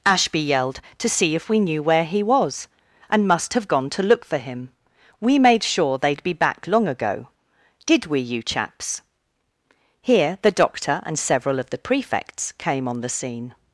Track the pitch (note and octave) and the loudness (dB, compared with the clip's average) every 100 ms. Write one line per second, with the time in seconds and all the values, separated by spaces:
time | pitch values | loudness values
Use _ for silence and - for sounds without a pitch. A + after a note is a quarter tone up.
0 | G3+ F#3 - D#3+ D3 C3+ C3 C3+ - _ | 2 2 0 -2 0 0 0 -6 -18 _
1 | A#3 - F3 E3 - A3 F#3+ D#3 D3 D#3+ | -4 0 0 0 0 0 2 0 2 2
2 | E3 G3+ G#3 C4+ E3 - - _ _ _ | 2 -2 2 2 0 -6 -14 _ _ _
3 | _ G#3+ G3 E3+ - B3 G#3 C#3+ C3+ - | _ 2 4 2 0 -4 0 -2 -2 -4
4 | G3 A#3 - D3 A#2+ B2 B2+ _ _ _ | 2 0 0 -6 -6 -12 -12 _ _ _
5 | _ _ A3 C#4 B3 A#3 - - D3 C3 | _ _ 0 4 6 4 2 0 0 2
6 | D3 C#3+ F3+ E3+ D#3 - - A3 G3 B2+ | 0 -2 -4 0 -2 -2 0 2 2 0
7 | A2 G2+ B2 _ _ _ _ _ - D#4 | -2 -2 -8 _ _ _ _ _ 2 2
8 | E3 C#3+ B2 A#2+ - C3 G#2+ _ - - | 2 -2 -2 -6 -4 -4 -6 _ -10 -10
9 | _ _ _ _ _ _ _ _ _ _ | _ _ _ _ _ _ _ _ _ _
10 | - A#3 D3+ F#3 G#3+ F#3+ D#3 - - C#3+ | 2 2 2 2 0 4 2 2 -4 -4
11 | - D#3 - C3+ C#3 C3 B2 - - C4+ | -4 -6 0 0 0 -4 -4 -8 -2 -2
12 | - - - - - - E3+ C3+ B2+ A#2+ | -2 -6 -6 -12 -12 -6 -4 -4 -4 -6
13 | A#2+ - C3 A#2 B2 - _ | -6 -6 -8 -8 -12 -16 _